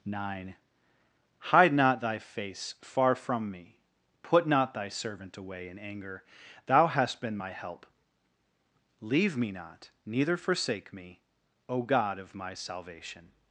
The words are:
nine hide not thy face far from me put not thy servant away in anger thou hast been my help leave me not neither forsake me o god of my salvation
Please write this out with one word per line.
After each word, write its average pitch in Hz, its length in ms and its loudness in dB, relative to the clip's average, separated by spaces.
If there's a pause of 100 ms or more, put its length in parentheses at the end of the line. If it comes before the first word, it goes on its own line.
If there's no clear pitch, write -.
nine 98 500 -6 (880)
hide 170 280 8
not 131 280 4
thy 113 160 -2
face - 640 -10
far 127 320 2
from 113 380 -4
me 87 260 -14 (460)
put 170 240 4
not 135 260 2
thy 101 160 -6
servant 98 480 -10
away 92 300 -10
in 90 100 -14
anger 101 460 -12 (420)
thou 147 220 8
hast 143 340 0
been 110 160 -4
my 95 140 -6
help 90 360 -12 (1160)
leave 151 340 0
me 120 160 -2
not 85 380 -16 (140)
neither 143 320 0
forsake 143 560 -2
me 90 280 -16 (460)
o 127 140 -2
god 107 380 0
of 95 160 -16
my 92 180 -8
salvation 87 760 -12 (220)